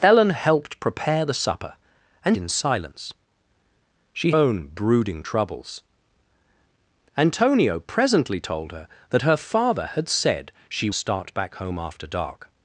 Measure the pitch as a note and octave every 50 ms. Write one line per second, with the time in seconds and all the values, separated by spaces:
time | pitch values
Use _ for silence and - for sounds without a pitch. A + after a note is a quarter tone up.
0 | - G3 A3 A#3 G#3+ G3+ E3 - - D3+ D#3+ D3 D3 - - _ - A2+ - -
1 | - D3+ D#3 D#3+ D#3+ C#3+ B2+ - - G#2+ F2 - - - - _ _ _ _ _
2 | _ _ _ _ - F3+ A3 G2+ F2 E2+ - - - D3 B2+ G2+ E2 C#2+ - -
3 | - - - _ _ _ _ _ _ _ _ _ _ _ _ _ _ _ _ _
4 | _ _ _ - - E3+ D#3 D#3+ D3+ C3 A2 F#2 D2+ C#2 D2+ - G#2 A2 A#2+ A#2+
5 | A2 G2 E2+ D#2 D2+ - - A2 G#2+ F2+ E2 A#1+ - - - - _ _ _ _
6 | _ _ _ _ _ _ _ _ _ _ _ _ _ _ _ _ _ _ _ _
7 | _ _ _ C3+ D3+ E3 - - A3+ C4+ C#4+ B3 D#3 G#2+ E2 E2+ - - - -
8 | B3+ C#4 A#3 F3 C3+ - G2+ F2 - - E2+ D#2+ D#2+ D#2 E2+ D#2+ D#2+ _ - -
9 | _ _ - B2 B2+ D#3 D#3 D3 - - - A3 A#3+ B3+ G#3+ B2 E2 - - D3+
10 | D#3+ - - - - D3+ G2 C#2+ C2+ - _ _ _ _ - - A2 G#2+ G2 -
11 | - - G2+ F#2+ F2+ - _ G2+ G2 F2+ - - F#2+ F#2 F2+ E2+ E2+ D#2 - -
12 | - D#2 - F2+ D#2+ C2+ - _ - _ _ _